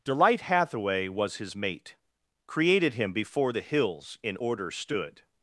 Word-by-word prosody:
Delight 150 - +5
Hathaway 110 - +1
was 100 0 -2
his 100 -3 -9
mate, 100 -3 -6 0.5
created 165 -1 +4
him 110 -4 -1
before 125 +7 -1
the 120 - -2
hills 150 -1 -2
in - - -3
order 120 -1 -3
stood. - - -5
120 Hz, 145 wpm, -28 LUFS, 100-155 Hz, 0.5 s, Delight